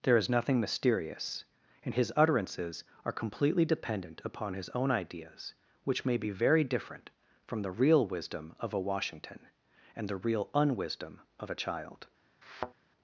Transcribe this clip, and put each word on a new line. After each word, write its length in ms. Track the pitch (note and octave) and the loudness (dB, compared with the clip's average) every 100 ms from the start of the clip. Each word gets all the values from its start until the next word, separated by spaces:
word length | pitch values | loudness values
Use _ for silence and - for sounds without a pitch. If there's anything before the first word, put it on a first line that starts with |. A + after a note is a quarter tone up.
There 140 | - A#2+ | 6 4
is 120 | G2 | 4
nothing 300 | B2 A#2 B2+ | 2 4 2
mysterious 840 | G#2 - B2+ G#2+ D#2+ - - - - _ _ _ | 2 2 2 2 -2 -8 -8 -10 -14 _ _ _
and 100 | - | -4
his 200 | A#2+ A#2 | 0 0
utterances 680 | - D#3 C3 F#2 - F2 E2 - - | 4 4 4 0 -4 -6 -6 -16 -6
are 60 | B2 | -6
completely 540 | - A2+ - C#3+ F#3 | -2 -6 0 2 4
dependent 560 | D#3+ D#3+ - G#2 F2 D#2+ | 2 0 0 -4 -6 -10
upon 300 | F#2 - G#2 | -10 -6 -6
his 160 | F#2+ F2+ | -6 -4
own 220 | B2 C3+ | -2 2
ideas, 640 | A2+ F2 E2+ D#2+ - - - _ _ | 2 -2 -10 -12 -14 -16 -16 _ _
which 220 | - B2+ | -2 -2
may 120 | C3 A#2+ | 0 0
be 120 | G#2+ | -2
very 340 | F#2+ A#2+ D#3+ | 2 4 4
different 460 | C#3 B2 - - - _ _ _ - | 2 -2 -4 -16 -18 _ _ _ -6
from 140 | A2+ | -4
the 100 | G2 | -4
real 340 | F#2+ C#3+ D#3+ | 2 6 6
wisdom 500 | G2+ F2+ - E2+ D#2+ - | 4 -2 -4 -8 -10 -8
of 120 | A2 | -2
a 60 | G2+ | -2
Washington 680 | F#2+ G2 - - - - - _ _ _ - | 0 -2 -4 -8 -14 -16 -20 _ _ _ -14
and 120 | - G#2 | -8 -6
the 100 | G2 | -2
real 320 | A2+ A2 G2 | 0 0 2
unwisdom 680 | C#3+ D3 A2 E2+ - D#2+ E2 _ - | 4 4 2 -2 -4 -10 -12 _ -10
of 100 | F#2+ | -8
a 60 | |
child. 520 | F2+ - E2 D#2+ - - _ _ _ - - - _ _ _ | -4 -4 -4 -8 -14 -20 _ _ _ -20 -8 -8 _ _ _